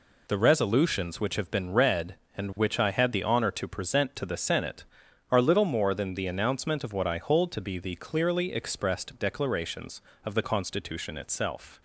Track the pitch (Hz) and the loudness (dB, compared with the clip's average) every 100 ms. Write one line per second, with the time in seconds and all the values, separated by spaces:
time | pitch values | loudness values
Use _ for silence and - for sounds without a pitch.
0 | _ _ - 101 117 156 107 117 165 - | _ _ -4 4 6 6 4 4 4 0
1 | 87 - 101 - 95 104 92 101 131 90 | -4 -2 -2 -2 -2 -2 2 2 4 2
2 | 85 - _ - 101 101 107 - 104 98 | -2 -10 _ -6 -6 0 0 2 0 2
3 | 127 104 87 120 110 - 98 - 92 139 | 2 0 2 2 2 -2 -8 -6 -2 0
4 | 139 - 90 85 - 151 82 - - - | 0 -4 -6 -4 0 -2 -2 -10 -20 -20
5 | - _ _ 127 123 180 196 120 98 95 | -20 _ _ 4 6 4 4 2 2 2
6 | 98 92 95 90 110 135 - 151 110 98 | -2 -2 -2 0 0 0 -2 -4 -2 -2
7 | 87 85 - 156 175 - 95 92 92 87 | 0 -2 2 2 2 -4 -6 -6 -6 -8
8 | - 156 170 175 180 - - - 98 90 | -4 -2 0 0 -2 -4 -6 -2 -2 -2
9 | - - 98 - 139 92 82 - 80 - | -6 -4 -4 -2 -2 -2 -4 -8 -12 -14
10 | - _ 110 104 - 107 90 104 - - | -20 _ -4 -4 0 -2 0 -6 -6 -8
11 | - 76 67 - 101 62 - - | -6 -8 -8 -4 -4 -4 -14 -20